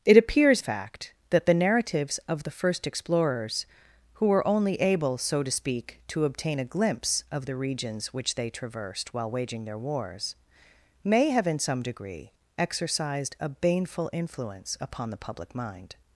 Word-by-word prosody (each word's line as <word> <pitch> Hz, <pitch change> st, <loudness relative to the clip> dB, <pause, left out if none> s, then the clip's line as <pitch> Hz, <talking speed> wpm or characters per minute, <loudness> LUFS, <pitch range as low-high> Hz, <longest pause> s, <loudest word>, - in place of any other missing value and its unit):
It 215 Hz, -, +11 dB
appears 270 Hz, +2 st, +8 dB
fact, 105 Hz, +1 st, -6 dB, 0.2 s
that 175 Hz, -1 st, +4 dB
the 175 Hz, -, +8 dB
narratives 180 Hz, -6 st, +2 dB
of 160 Hz, -2 st, -3 dB
the 150 Hz, -, -5 dB
first 180 Hz, -1 st, -1 dB
explorers 140 Hz, -9 st, 0 dB, 0.5 s
who 220 Hz, -, +2 dB
were 195 Hz, -1 st, +4 dB
only 200 Hz, -1 st, +2 dB
able, 170 Hz, -9 st, +3 dB
so 145 Hz, +3 st, 0 dB
to 130 Hz, -, -5 dB
speak, 125 Hz, -2 st, -2 dB
to 155 Hz, -2 st, -1 dB
obtain 150 Hz, +1 st, -2 dB
a -, -, -3 dB
glimpse 195 Hz, -, +1 dB
of 145 Hz, -3 st, -5 dB
the 135 Hz, -1 st, -5 dB
regions 125 Hz, -5 st, -4 dB
which 130 Hz, 0 st, -1 dB
they 120 Hz, -2 st, -3 dB
traversed 110 Hz, -4 st, -7 dB
while 115 Hz, -2 st, -4 dB
waging 120 Hz, -3 st, -5 dB
their 105 Hz, 0 st, -8 dB
wars, 110 Hz, -, -5 dB, 0.7 s
may 230 Hz, +9 st, +5 dB
have 235 Hz, -7 st, +3 dB
in 155 Hz, -3 st, +1 dB
some 135 Hz, -3 st, 0 dB
degree 105 Hz, -6 st, -9 dB, 0.3 s
exercised 155 Hz, -5 st, -1 dB
a 155 Hz, -, -3 dB
baneful 175 Hz, +2 st, 0 dB
influence 130 Hz, -, -6 dB
upon 125 Hz, -3 st, -7 dB
the 100 Hz, -, -8 dB
public 115 Hz, +4 st, -12 dB
mind. 100 Hz, -7 st, -9 dB
140 Hz, 165 wpm, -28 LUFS, 120-175 Hz, 0.7 s, It